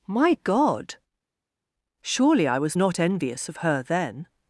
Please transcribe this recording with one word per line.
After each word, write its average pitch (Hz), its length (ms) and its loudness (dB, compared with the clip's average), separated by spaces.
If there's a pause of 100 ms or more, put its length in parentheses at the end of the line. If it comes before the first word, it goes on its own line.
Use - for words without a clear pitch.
My 269 360 2
God! 202 520 0 (1040)
surely 254 460 2
I 127 120 0
was 151 180 -2
not 180 240 0
envious 165 500 -2
of - 100 -14
her 147 260 -2
then. 156 440 -4 (220)